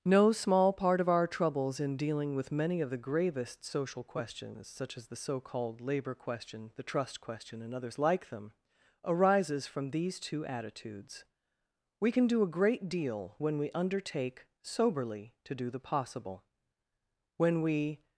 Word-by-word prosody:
No 200 Hz, +4 st, +9 dB
small 190 Hz, -3 st, +5 dB
part 185 Hz, -2 st, +3 dB
of 180 Hz, -, +2 dB
our 170 Hz, -1 st, +6 dB
troubles 140 Hz, -7 st, 0 dB
in 140 Hz, -2 st, -1 dB
dealing 145 Hz, 0 st, -1 dB
with 135 Hz, 0 st, -3 dB
many 160 Hz, +3 st, +1 dB
of 150 Hz, -, -1 dB
the 130 Hz, -, -3 dB
gravest 135 Hz, -1 st, -2 dB
social 135 Hz, -4 st, -4 dB
questions, 110 Hz, -3 st, -9 dB
such 130 Hz, -1 st, -8 dB
as 120 Hz, -2 st, -13 dB
the 120 Hz, -, -12 dB
so 135 Hz, +2 st, -3 dB
called 120 Hz, -3 st, -5 dB
labor 135 Hz, 0 st, -3 dB
question, 110 Hz, -2 st, -9 dB
the -, -, -10 dB
trust 140 Hz, -5 st, -3 dB
question, 115 Hz, 0 st, -11 dB
and 115 Hz, +1 st, -10 dB
others 125 Hz, -1 st, -7 dB
like 165 Hz, +5 st, +3 dB
them, 110 Hz, -3 st, -12 dB, 0.5 s
arises 175 Hz, -5 st, +4 dB
from 140 Hz, -2 st, -5 dB
these 180 Hz, +5 st, -2 dB
two 155 Hz, -4 st, -5 dB
attitudes. 110 Hz, -5 st, -9 dB, 0.7 s
We 220 Hz, +4 st, +4 dB
can 245 Hz, 0 st, +5 dB
do 230 Hz, -2 st, +4 dB
a 180 Hz, -6 st, +1 dB
great 200 Hz, +2 st, +3 dB
deal 120 Hz, -, -4 dB
when 150 Hz, 0 st, 0 dB
we 145 Hz, 0 st, -2 dB
undertake, 170 Hz, -8 st, -2 dB, 0.2 s
soberly, 120 Hz, -, -1 dB
to -, -, -8 dB
do 125 Hz, -2 st, -4 dB
the 130 Hz, 0 st, -7 dB
possible. 120 Hz, -, -4 dB, 0.9 s
When 170 Hz, 0 st, +4 dB
we 150 Hz, -2 st, 0 dB
145 Hz, 165 wpm, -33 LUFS, 120-175 Hz, 0.9 s, No